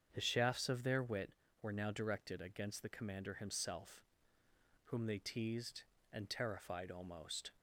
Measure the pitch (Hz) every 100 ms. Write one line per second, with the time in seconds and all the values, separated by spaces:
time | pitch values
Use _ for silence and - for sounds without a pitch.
0 | _ - - 127 120 127 - 123 127 131
1 | 120 101 95 - _ _ 110 104 104 107
2 | 110 101 - 90 87 107 104 - 110 -
3 | 107 95 95 95 101 - - 85 - -
4 | _ _ _ _ _ _ _ - - 120
5 | 113 101 - 120 110 117 120 - - _
6 | _ - 110 - 120 98 - 90 92 90
7 | 90 82 78 - - -